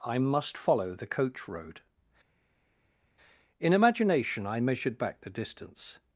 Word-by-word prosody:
I 115 - -3
must 140 +3 0
follow 90 -1 +1
the 90 - -11
coach 130 -2 -3
road. 80 -1 -12 1.8
In 165 - +3
imagination 195 - +4
I 110 +3 -3
measured 125 +1 -1
back - - -5
the - - -13
distance. - - -11
130 Hz, 125 wpm, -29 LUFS, 105-165 Hz, 1.8 s, imagination